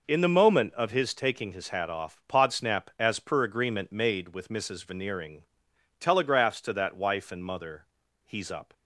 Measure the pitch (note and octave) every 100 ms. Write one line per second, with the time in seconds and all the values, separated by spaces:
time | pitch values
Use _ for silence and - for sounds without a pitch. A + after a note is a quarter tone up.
0 | - D#3 F3 F3 A3 E3+ G#2+ - A2+ B2
1 | B2 - C3+ B2 G#2+ F2+ - F#2+ E2+ D#2+
2 | D#2+ - - C3 C3+ - A#2 A2 - -
3 | A2+ G#2+ - C#3+ A#2 A2 B2 G#2 F#2+ G#2
4 | A#2 F#2+ F2+ F#2+ - A2 - F#2 - F#2
5 | G2 F#2 D#2 D2+ _ _ _ _ _ _
6 | E3 F#3 C#3+ C3+ A2+ - - G2 F#2+ F#2
7 | G2 G2+ - F2+ F2+ F#2 E2 D#2 _ _
8 | _ _ _ A2 F2+ E2 - _